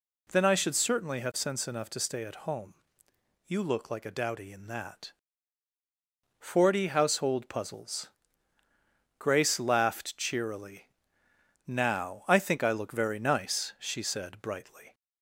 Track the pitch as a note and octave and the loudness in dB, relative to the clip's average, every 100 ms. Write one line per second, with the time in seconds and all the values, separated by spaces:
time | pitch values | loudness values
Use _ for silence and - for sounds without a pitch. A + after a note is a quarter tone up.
0 | _ _ _ F#3 F#3+ F#3+ E3+ C#3+ - B3 | _ _ _ 4 4 4 2 0 0 0
1 | E3+ C3 B2 - D3 C3 - A#2 A2 - | -2 -4 -4 -4 -4 -4 -4 -6 -6 -4
2 | - B2+ G#2+ - - C#3 F#2+ _ _ _ | -4 -4 -8 -8 -6 -6 -8 _ _ _
3 | _ _ _ _ _ F#3 F3+ A#2 - A2 | _ _ _ _ _ -4 0 0 0 -8
4 | A2 G2+ A#2 A2+ G2 G2 G2+ A#2 F#2+ - | -6 -4 -2 -4 -10 -14 -8 -8 -8 -12
5 | - _ _ _ _ _ _ _ _ _ | -18 _ _ _ _ _ _ _ _ _
6 | _ _ _ _ - F3 F3+ G3 F#3 D3 | _ _ _ _ 0 6 6 6 0 2
7 | D3+ - C#3 C3 A#2 A#2 G2 A2 A#2 - | 2 2 0 -2 -4 -6 -6 -12 -10 -10
8 | - _ _ _ _ _ _ _ _ _ | -10 _ _ _ _ _ _ _ _ _
9 | _ _ C#3+ C#3+ D3+ - A#2+ A#2+ A2+ - | _ _ 4 4 4 2 4 4 4 0
10 | - - - A#2+ A2+ G2+ G2+ G2 _ _ | -12 -6 -4 -2 -4 -6 -12 -18 _ _
11 | _ _ _ _ _ _ - B2+ B2 G2 | _ _ _ _ _ _ -6 0 2 2
12 | F2+ F#2+ - F#3+ - D#3+ A#2 A2 G#2 A2+ | -2 -6 4 4 4 0 2 0 -2 0
13 | A2 G#2+ A#2+ C3 F#2+ - - - - - | 0 2 2 2 0 -4 -4 -8 -8 -6
14 | G#2 G#2+ F2+ G2+ G#2+ F#2+ - - - _ | -4 -4 -8 -10 -8 -8 -10 -20 -20 _
15 | _ _ | _ _